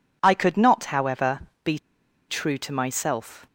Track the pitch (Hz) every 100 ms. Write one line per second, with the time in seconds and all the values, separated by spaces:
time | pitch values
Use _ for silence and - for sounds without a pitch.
0 | _ _ 190 190 185 185 247 - - 139
1 | 135 131 131 135 - _ - 156 _ _
2 | _ _ _ - 160 135 - 139 127 -
3 | 156 120 - - -